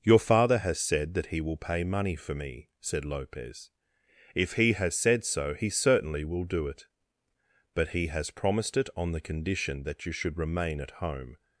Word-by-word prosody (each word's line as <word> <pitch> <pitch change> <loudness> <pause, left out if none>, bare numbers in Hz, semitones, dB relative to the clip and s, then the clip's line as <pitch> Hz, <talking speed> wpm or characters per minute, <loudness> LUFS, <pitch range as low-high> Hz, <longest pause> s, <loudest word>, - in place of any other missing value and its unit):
"Your 115 0 +10
father 115 +3 +6
has 95 - -2
said 75 +3 +1
that - - -2
he 80 - -3
will 80 0 -4
pay 85 +2 -2
money 95 0 -1
for 80 - -7
me," 70 -4 -10
said 75 - -3
Lopez. 70 -4 -9 0.6
"If 90 -1 +1
he 115 0 +6
has 90 -4 0
said 115 -1 +5
so 70 +1 -1
he 105 +8 -2
certainly 75 -5 +3
will 85 +3 -3
do 85 -4 -2
it." 70 - -10 0.9
"But - - +1
he 85 -1 -1
has 75 -1 -4
promised 105 +4 0
it 135 - +2
on 85 0 -3
the 80 -1 -4
condition 80 -4 -3
that - - -7
you - - -4
should 75 - -3
remain 80 -2 -2
at 70 - -10
home. 65 -8 -7
85 Hz, 190 wpm, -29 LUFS, 75-95 Hz, 0.9 s, Your